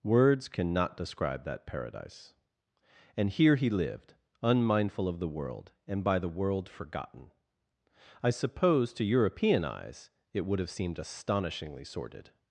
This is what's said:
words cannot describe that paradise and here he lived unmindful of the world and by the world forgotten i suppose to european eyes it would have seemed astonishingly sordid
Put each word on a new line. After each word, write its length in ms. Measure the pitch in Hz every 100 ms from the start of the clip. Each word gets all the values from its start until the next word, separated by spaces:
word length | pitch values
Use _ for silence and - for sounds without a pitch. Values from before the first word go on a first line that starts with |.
words 460 | 107 117 135 139 -
cannot 480 | - 87 87 87 -
describe 480 | 87 - 78 67
that 220 | 67 67 -
paradise 680 | 69 58 52 50 - - _ _ _ _ _ _ _ _
and 140 | - 101
here 260 | - 156
he 140 | 143 127
lived 460 | 101 71 53 - _ _ _
unmindful 680 | 117 123 117 107 104 - 95
of 120 | 87
the 80 | 85
world 460 | 76 67 53 - _
and 180 | - 101
by 140 | 98 95
the 120 | 87
world 380 | 85 98 98 92
forgotten 640 | - 78 78 - 62 64 _ _ _ _ _ _ _ - -
i 80 | 123
suppose 600 | - 135 - 180 151 117
to 100 | -
european 600 | 104 123 101 - 220 135
eyes 460 | 76 50 50 - - _ _
it 120 | 104
would 120 | 90 98
have 140 | 90
seemed 260 | - 90 80
astonishingly 840 | - - - 101 87 - 78 69
sordid 480 | 69 87 58 52 - _ _